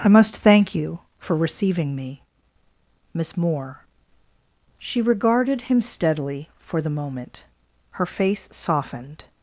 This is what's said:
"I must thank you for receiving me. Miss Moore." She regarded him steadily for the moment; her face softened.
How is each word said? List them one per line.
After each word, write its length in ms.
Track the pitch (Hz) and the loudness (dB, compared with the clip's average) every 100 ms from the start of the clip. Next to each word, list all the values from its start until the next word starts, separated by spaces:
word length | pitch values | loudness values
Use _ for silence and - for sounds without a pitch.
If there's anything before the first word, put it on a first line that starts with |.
"I 40 | 214 | 8
must 280 | 214 220 | 8 6
thank 380 | - 208 208 202 | 4 6 6 4
you 260 | 165 156 165 _ _ | -2 -6 -10 _ _
for 160 | - | -4
receiving 580 | 160 160 - 196 175 147 | 0 0 0 -2 0 -4
me. 280 | 139 131 143 _ _ _ _ _ _ _ _ _ | -6 -10 -14 _ _ _ _ _ _ _ _ _
Miss 240 | 165 160 - | -6 -4 -2
Moore." 440 | 170 151 135 131 _ _ _ _ _ _ _ _ _ _ | -2 -2 -6 -16 _ _ _ _ _ _ _ _ _ _
She 240 | - 240 | -6 -2
regarded 640 | 226 214 226 240 254 269 | 0 2 2 2 0 -2
him 180 | - 247 | 0 0
steadily 680 | - - 165 156 139 143 151 _ | 0 0 0 0 -4 -8 -12 _
for 240 | - 165 | -6 -4
the 80 | 156 | -2
moment; 540 | 147 143 127 123 - _ _ _ _ _ | -4 -6 -8 -12 -18 _ _ _ _ _
her 140 | - | -6
face 420 | - - 190 202 - | -6 0 -2 -2 -8
softened. 760 | - - 151 - 123 135 156 - _ | -10 -2 -2 -4 -14 -14 -18 -20 _